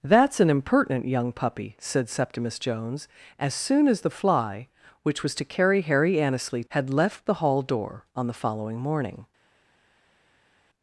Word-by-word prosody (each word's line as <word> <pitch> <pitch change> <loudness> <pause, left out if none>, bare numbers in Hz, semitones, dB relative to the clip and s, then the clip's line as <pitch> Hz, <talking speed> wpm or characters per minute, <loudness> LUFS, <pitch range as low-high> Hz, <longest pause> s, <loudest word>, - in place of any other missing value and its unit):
"That's 255 +6 +6
an 195 -6 +7
impertinent 140 - +2
young 125 -1 -1
puppy," 120 -2 -5
said 130 -6 -2
Septimus 120 -1 -3
Jones 120 +4 -5 0.3
as 140 -1 -2
soon 275 - +3
as 235 -9 +3
the 165 - -1
fly 120 - 0 0.3
which 150 -1 -1
was 150 - -2
to - - -4
carry 195 +1 +3
Harry 155 +2 +3
Annesley 130 -4 -1
had 135 -2 -2
left 165 +8 +1
the 205 -5 0
hall 140 -2 +2
door 120 -4 -5
on 125 -1 -3
the 115 - -8
following 110 +1 -4
morning. 145 0 -4
135 Hz, 155 wpm, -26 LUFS, 120-165 Hz, 0.3 s, an